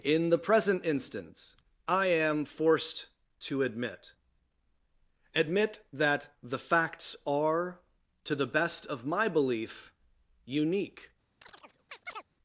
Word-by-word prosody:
In 160 +3 +2
the 170 0 +4
present 205 -3 +4
instance 155 -5 -3 0.3
I 190 +1 +3
am 155 -4 +2
forced 160 +2 +1 0.3
to 140 -2 0
admit 125 -2 -5 1.2
admit 200 +7 +1
that 145 0 +1
the 130 +2 -6
facts 165 +3 +2
are, 160 +5 -1 0.4
to 155 - -2
the 140 -2 -1
best 170 +4 +3
of 130 -4 -8
my 175 +9 +1
belief, 130 - -2 0.5
unique." 150 +9 -3
160 Hz, 100 wpm, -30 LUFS, 145-170 Hz, 1.2 s, the